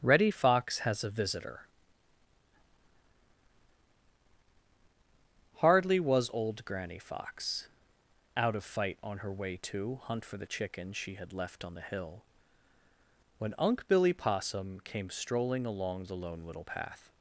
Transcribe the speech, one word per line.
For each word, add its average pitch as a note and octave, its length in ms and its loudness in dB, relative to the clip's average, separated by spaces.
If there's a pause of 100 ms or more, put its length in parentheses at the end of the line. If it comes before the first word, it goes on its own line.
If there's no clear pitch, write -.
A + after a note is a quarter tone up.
Reddy C3 280 8
Fox B2 480 4
Has - 240 0
a G#2+ 80 -2
Visitor G2 480 -2 (4000)
Hardly F#3 420 6
was C3 320 2
old A2 320 -4
Granny F#2 340 -6
Fox - 720 -8 (680)
out A#2 220 2
of G2+ 80 -4
fight G2 400 -2
on G2+ 140 -8
her G2 120 -6
way F#2+ 340 -6
to A2 400 -4
hunt A#2 200 -6
for - 140 -12
the G2 80 -10
chicken F#2+ 480 -6
she F#2+ 220 -8
had F#2+ 180 -12
left F#2 320 -6
on F2 100 -12
the E2+ 60 -12
hill, F2+ 420 -8 (1160)
when G#3+ 200 -4
Unc' A3+ 300 0
Billy F3+ 240 8
Possum F#2+ 720 -2
came F#2+ 260 -6
strolling B2 560 -2
along F#2+ 400 -4
the F#2+ 80 -6
Lone E2+ 320 -6
Little D#2+ 160 -10
Path. - 460 -8 (140)